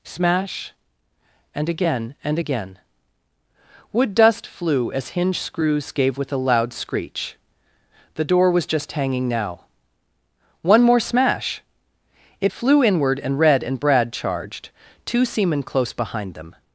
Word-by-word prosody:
Smash. 180 +2 -2 0.8
And 150 +3 -3
again, 145 -8 -2
and 150 +2 -1
again. 115 - -4 1.1
Wood 230 -3 0
dust 225 -1 +5
flew 145 -9 -2
as 135 -1 -5
hinge 180 +1 -1
screws 150 -4 -2
gave 135 -2 0
with 140 0 -5
a 135 - -2
loud 120 -2 +1
screech. - - -6 0.8
The 155 - -2
door 180 +3 +4
was 175 -2 +1
just 155 -1 -3
hanging 130 -4 -2
now. 110 -7 -3 1.0
One 210 +7 +6
more 240 0 +6
smash! 250 +3 0 0.8
It 195 - +1
flew 280 +3 +3
inward 145 - +2
and 135 0 -3
Red 150 -5 +5
and 130 +1 -4
Brad 130 -5 +3
charged, - - -6 0.4
two 245 +1 +2
seamen 180 - 0
close 130 -2 -2
behind 105 -5 -5
them. 80 +1 -15
150 Hz, 135 wpm, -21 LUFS, 130-180 Hz, 1.1 s, One